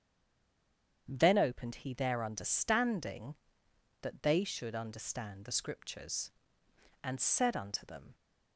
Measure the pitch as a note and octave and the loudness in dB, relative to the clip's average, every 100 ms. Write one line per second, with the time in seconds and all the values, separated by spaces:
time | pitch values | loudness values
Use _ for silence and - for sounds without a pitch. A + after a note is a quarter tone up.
0 | _ _ _ _ _ _ _ _ _ _ | _ _ _ _ _ _ _ _ _ _
1 | - C3+ E3+ G3+ C#3+ - A#2+ - C3+ B2 | -10 6 8 8 4 2 -8 -6 -8 -2
2 | C3 A#2+ A2 G#2+ - - - A3 B3 G3+ | 0 0 -2 -4 -2 -2 2 2 2 0
3 | G#2 F#2 A2+ C#3+ _ _ _ _ _ _ | -4 -8 -10 -12 _ _ _ _ _ _
4 | C3 - D3 E3 G3+ - A#2 A2+ A2+ A2+ | -6 0 4 4 2 -4 -4 -4 -6 -8
5 | - - G#2+ G2 G#2 - - - - - | -6 -6 -6 -8 -4 -2 -2 -8 -10 -10
6 | E3 - - _ _ _ _ _ - _ | -8 -6 -8 _ _ _ _ _ -20 _
7 | C#3 B2+ - - B3 F3 G2+ - - D2+ | -6 -2 0 2 2 2 -4 -8 -8 -14
8 | C#2 - _ _ _ | -14 -20 _ _ _